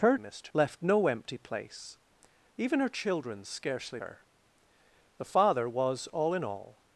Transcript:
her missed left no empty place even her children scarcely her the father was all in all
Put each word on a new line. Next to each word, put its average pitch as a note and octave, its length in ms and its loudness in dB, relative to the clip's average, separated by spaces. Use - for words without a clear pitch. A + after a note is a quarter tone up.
her B3 160 6
missed G#3 340 -12
left D3+ 300 2
no G3 240 4
empty A#2 320 -2
place - 600 -12
even B3+ 240 0
her B3+ 80 0
children A#2+ 560 -4
scarcely B2 560 -6
her F#2+ 240 -10
the C3 80 -6
father F3 420 4
was C3 460 -2
all D#3+ 180 2
in F3 140 -2
all G2+ 320 -10